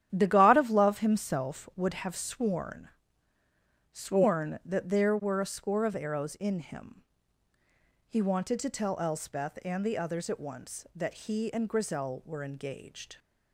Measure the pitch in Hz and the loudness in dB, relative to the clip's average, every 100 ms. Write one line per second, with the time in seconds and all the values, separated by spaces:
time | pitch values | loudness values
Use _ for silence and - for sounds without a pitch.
0 | _ 185 190 202 196 277 247 214 202 208 | _ 0 4 8 10 10 6 4 4 4
1 | 220 214 - - 131 - - - 185 170 | 2 2 0 -4 -4 -8 -14 -4 -2 -2
2 | 185 165 - - 226 170 - - 87 _ | -8 -6 -8 -2 0 0 -4 -12 -18 _
3 | _ _ _ _ _ _ _ _ _ - | _ _ _ _ _ _ _ _ _ -16
4 | - 190 190 165 156 156 - 190 185 202 | 0 4 6 4 -2 -8 -2 -2 2 2
5 | 202 214 202 190 196 - - 208 220 180 | 4 2 0 -2 -2 -4 -2 0 0 -2
6 | 151 151 147 - 202 185 143 - - - | -4 -4 -4 -4 -4 -4 -6 -14 -14 -20
7 | _ _ _ _ _ _ _ _ _ _ | _ _ _ _ _ _ _ _ _ _
8 | _ 226 190 185 185 240 269 - 208 190 | _ 0 2 0 0 -2 -2 -2 -4 0
9 | 165 156 - 143 147 - 180 180 208 226 | -2 -2 -6 -6 -6 -6 -6 -2 -2 -2
10 | 165 170 170 - 143 123 - - - 165 | -2 -4 -4 -6 -6 -10 -12 -16 -16 -6
11 | - - - 214 226 233 220 220 202 151 | -6 -6 -6 -4 -2 -4 -2 -2 -2 -4
12 | 135 131 - 156 143 139 139 - - - | -4 -6 -8 -8 -8 -8 -8 -8 -14 -16
13 | - - _ _ _ | -18 -18 _ _ _